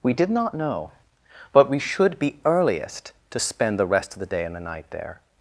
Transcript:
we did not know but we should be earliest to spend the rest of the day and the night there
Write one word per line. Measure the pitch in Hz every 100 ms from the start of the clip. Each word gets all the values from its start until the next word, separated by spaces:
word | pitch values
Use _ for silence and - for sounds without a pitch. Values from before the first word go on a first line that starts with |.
we | 131
did | 123 185
not | 233 233
know | 156 156 92 78 _ _ _ _ - -
but | 139 135
we | 139
should | - - 190 160
be | 147 -
earliest | 156 170 160 85 - - - _ _
to | 117
spend | - - 113 101
the | 95
rest | 95 -
of | -
the | 92
day | 90
and | 82
the | 85
night | 85 82 -
there | 82 78 85 _ _